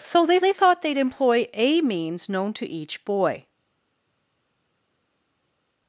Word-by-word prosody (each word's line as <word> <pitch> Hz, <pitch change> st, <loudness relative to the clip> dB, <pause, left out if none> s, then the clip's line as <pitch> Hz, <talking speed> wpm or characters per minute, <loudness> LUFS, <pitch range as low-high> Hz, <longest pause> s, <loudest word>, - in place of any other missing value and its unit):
So 345 Hz, -1 st, +3 dB
they 350 Hz, +2 st, +4 dB
they 380 Hz, +1 st, +3 dB
thought 365 Hz, -3 st, +3 dB
they'd 295 Hz, -3 st, -1 dB
employ 255 Hz, -3 st, +1 dB
A 265 Hz, +10 st, +2 dB
means 175 Hz, -, -4 dB
known 195 Hz, +2 st, -3 dB
to 225 Hz, 0 st, -8 dB
each 155 Hz, -2 st, -9 dB
boy. 200 Hz, -2 st, -2 dB
255 Hz, 120 wpm, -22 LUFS, -, -, they